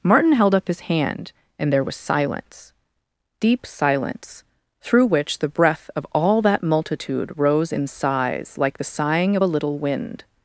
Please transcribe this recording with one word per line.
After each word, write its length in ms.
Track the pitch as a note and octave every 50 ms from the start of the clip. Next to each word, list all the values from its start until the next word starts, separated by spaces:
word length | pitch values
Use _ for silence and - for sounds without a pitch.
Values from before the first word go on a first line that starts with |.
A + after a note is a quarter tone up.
| -
Martin 300 | F3 G#3+ C#4+ E4 E4 D4+
held 220 | A#3 G#3 G3 G3
up 120 | F#3+ _
his 140 | - F3 -
hand, 500 | - - E3+ D#3+ C#3+ - - - - - _ _ _ _ _ -
and 120 | D3+ D3
there 120 | C#3 C3+ C3
was 120 | B2 -
silence, 760 | - - - C#3+ D3 C#3+ C#3 F#2+ - _ _ - - - - _ _ _ _ _ _ _ _ _ _ _ _ _ _
deep 260 | - A3+ A#3+ B3 -
silence, 760 | - - - D3+ C#3+ C#3 C#3 B2+ - - - - - - - _ _ _ _ _ _ _ _
through 240 | - - - B3 B3+
which 340 | A#3 F3+ C#3+ D3 - - -
the 100 | - D3
breath 420 | _ - E3+ D#3 D#3+ - - - -
of 120 | D#3 D3 -
all 300 | - D3+ D#3+ F#3+ G#3+ A3+
that 220 | G#3+ G#3 G3 - -
multitude 680 | D#3+ D#3 D#3 D#3+ - - - - - C3+ B2+ - - -
rose 360 | D#3 C#3+ C#3+ D3 D#3 E3 D#3+
in 140 | D#3+ D3+ C#3+
sighs, 720 | C#3 - - - C#3 C3+ C3 B2+ B2 - - - - -
like 220 | - C#3+ C#3 -
the 80 | - C#3+
sighing 500 | - - - D3+ D3 D#3 E3+ F3+ F#3+ G3+
of 80 | F#3+
a 60 | F#3+
little 320 | F3+ D#3+ D3+ D3 D3 D3 D3
wind. 480 | D3+ C#3+ C#3 C3 - - - - - _ _ _